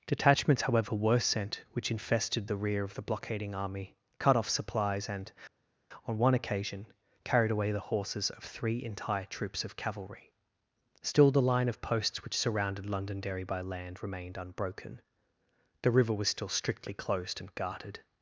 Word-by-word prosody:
Detachments 140 -1 +5
however 115 -3 +2
were 110 +3 +4
sent 105 -3 0
which 120 - -2
infested 115 -1 0
the 105 -1 -2
rear 100 0 -1
of 100 0 -8
the - - -7
blockading 105 -2 -4
army, 95 0 -6 0.2
cut - - +6
off - - +1
supplies, 100 -1 0
and, 95 -1 -6 0.7
on 110 -1 -3
one 130 +2 +6
occasion, 100 -3 -3 0.4
carried 115 -3 +4
away 105 -1 +1
the 105 -1 -3
horses 105 -2 -1
of - - -15
three 115 +2 -3
entire 100 -3 -3
troops 100 - -4
of - - -10
cavalry, - - -7 0.7
Still 145 -2 +7
the 140 - +6
line 125 0 +3
of 120 - -2
posts 115 -3 0
which - - -4
surrounded 100 -3 0
Londonderry 100 -1 -4
by 95 0 -4
land 90 0 -8
remained 90 -2 -7
unbroken. 90 +1 -7 0.8
The 125 - +4
river 120 -2 +5
was 105 -1 +1
still - - -1
strictly - - -2
closed 95 -2 -3
and - - -13
guarded. - - -6
105 Hz, 160 wpm, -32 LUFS, 100-115 Hz, 0.8 s, Still